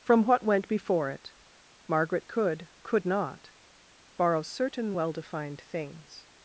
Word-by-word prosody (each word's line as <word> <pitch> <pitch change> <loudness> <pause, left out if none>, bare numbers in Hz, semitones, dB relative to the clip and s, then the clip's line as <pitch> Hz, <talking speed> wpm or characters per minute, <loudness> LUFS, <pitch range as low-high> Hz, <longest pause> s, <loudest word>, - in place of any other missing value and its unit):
From 230 -2 +7
what 250 +1 +5
went 200 -2 +3
before 185 -9 +1
it - - -13 0.5
Margaret 160 +2 +1
could, 175 -7 -1 0.2
could 220 -5 +1
not, 190 +3 -2 0.6
borrow 170 -3 +3
certain 240 - -3
well 165 -2 0
defined 155 -2 -8
things. 160 -1 -10
175 Hz, 130 wpm, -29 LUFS, 160-215 Hz, 0.6 s, From